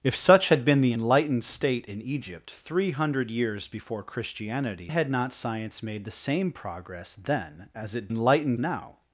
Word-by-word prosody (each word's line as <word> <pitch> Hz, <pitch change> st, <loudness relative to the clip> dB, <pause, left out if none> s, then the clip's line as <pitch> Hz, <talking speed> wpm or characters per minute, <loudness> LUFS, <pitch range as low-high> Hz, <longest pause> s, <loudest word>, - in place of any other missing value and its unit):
If 130 Hz, -, +1 dB
such 190 Hz, +1 st, +8 dB
had 150 Hz, -7 st, +5 dB
been 145 Hz, -2 st, +6 dB
the 125 Hz, -2 st, +4 dB
enlightened 125 Hz, +2 st, +2 dB
state 125 Hz, -4 st, 0 dB
in 105 Hz, +1 st, -10 dB
Egypt 120 Hz, -, -8 dB
three 185 Hz, +3 st, -2 dB
hundred 135 Hz, -5 st, -1 dB
years 115 Hz, -4 st, -3 dB
before 110 Hz, -1 st, -9 dB
Christianity 110 Hz, -, -6 dB
had 160 Hz, -, -1 dB
not 125 Hz, 0 st, -1 dB
science 110 Hz, -3 st, -4 dB
made 105 Hz, -2 st, -8 dB
the 110 Hz, -, -10 dB
same 170 Hz, -, 0 dB
progress 90 Hz, 0 st, -10 dB
then 80 Hz, +6 st, -5 dB
as 110 Hz, 0 st, -7 dB
it 115 Hz, -3 st, -7 dB
enlightened 125 Hz, +3 st, +2 dB
now? 120 Hz, -, -5 dB
120 Hz, 170 wpm, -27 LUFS, 110-140 Hz, -, such